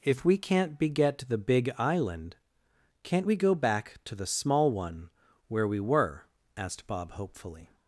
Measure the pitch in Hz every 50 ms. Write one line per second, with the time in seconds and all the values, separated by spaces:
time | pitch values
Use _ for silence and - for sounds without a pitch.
0 | - 143 131 131 - 170 190 196 - - 190 185 185 156 151 - 156 156 147 151
1 | 147 143 139 - 127 127 120 107 101 - 127 127 123 131 120 - 117 143 170 180
2 | 135 95 85 82 80 87 - _ _ _ _ _ _ _ _ _ _ _ _ _
3 | - - 175 180 180 202 220 180 196 190 190 156 135 117 107 104 - - - -
4 | _ - 110 98 98 - - - - 139 139 147 151 147 113 95 90 85 82 82
5 | 82 82 _ _ _ _ _ _ _ _ 113 110 107 101 104 101 101 110 143 156
6 | 120 82 71 85 - _ _ _ _ _ _ 110 98 92 - - - - 107 90
7 | 87 85 - - 101 92 - - - 92 80 80 82 _ _ _ _